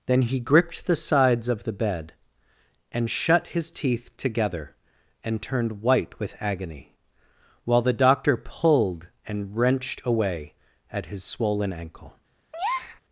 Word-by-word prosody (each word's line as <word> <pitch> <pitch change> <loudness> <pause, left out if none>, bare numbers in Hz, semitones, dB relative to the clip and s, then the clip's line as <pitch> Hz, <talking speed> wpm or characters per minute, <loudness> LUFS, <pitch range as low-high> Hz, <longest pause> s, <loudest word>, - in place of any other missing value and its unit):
Then 130 0 +4
he 130 +2 -1
gripped 160 +7 +3
the 175 - +3
sides 130 -6 +3
of 120 -4 -1
the 110 - -4
bed, 95 -7 -3 0.8
and 115 -1 -1
shut 170 +6 +3
his 170 -1 -2
teeth 120 -4 -3
together, 105 - -3 0.5
and 110 -1 -3
turned 115 -5 -3
white 130 +3 +2
with 105 -3 -6
agony, 95 -8 -6 0.7
while 120 0 +4
the 125 +1 +2
doctor 130 +3 +5
pulled 115 - +1 0.2
and 105 -1 -6
wrenched 130 +2 +1
away 100 -10 -1 0.4
at - - -5
his 100 -2 -3
swollen 105 -2 0
ankle. 85 -2 -13
115 Hz, 135 wpm, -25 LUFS, 100-130 Hz, 0.8 s, doctor